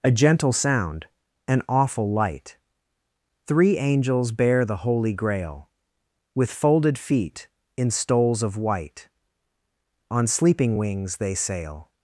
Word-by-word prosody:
A 130 - +4
gentle 150 +3 +4
sound, 100 - 0 0.4
an 130 -1 +2
awful 125 -5 +1
light! 105 -10 -3 0.9
Three 175 +5 +4
angels 130 -3 0
bear 125 +2 +2
the 110 -2 -4
Holy 115 0 -1
Grail: 90 -8 -5 0.6
With 130 -3 0
folded 150 +1 +2
feet, 120 - -3 0.3
in 125 -2 0
stoles 120 0 +1
of 110 -2 -3
white, 105 -8 -5 1.0
On 120 +1 0
sleeping 130 -3 +2
wings 95 -3 -4
they 100 -3 -4
sail. 85 -5 -5
115 Hz, 120 wpm, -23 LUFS, 100-130 Hz, 1.0 s, A